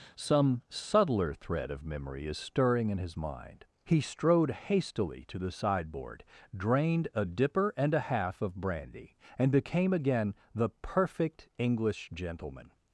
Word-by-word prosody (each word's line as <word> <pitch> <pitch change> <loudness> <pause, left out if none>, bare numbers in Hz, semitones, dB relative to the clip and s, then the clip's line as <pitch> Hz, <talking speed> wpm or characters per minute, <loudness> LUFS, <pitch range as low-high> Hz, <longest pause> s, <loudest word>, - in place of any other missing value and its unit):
Some 140 -5 +3
subtler 115 - +3
thread - - -5
of 70 +1 -9
memory 70 -2 -8
is 75 - -5
stirring 120 -4 +2
in 100 - -1
his 90 -2 -7
mind. 70 -6 -9 0.2
He 165 -4 +4
strode 160 +1 +4
hastily 110 - -2
to 95 - -8
the 90 0 -4
sideboard, 95 -6 -3 0.3
drained 145 +11 +2
a 105 -1 +1
dipper 145 - +1
and 145 +4 +1
a 155 - +5
half 110 -11 -2
of 100 -4 -2
brandy, 85 -10 -7 0.2
and 130 +2 +4
became 175 +7 +3
again 125 - +1 0.2
the 115 0 +1
perfect 170 -4 -2
English 115 -3 0
gentleman. 80 -7 -9
110 Hz, 145 wpm, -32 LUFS, -, 0.3 s, a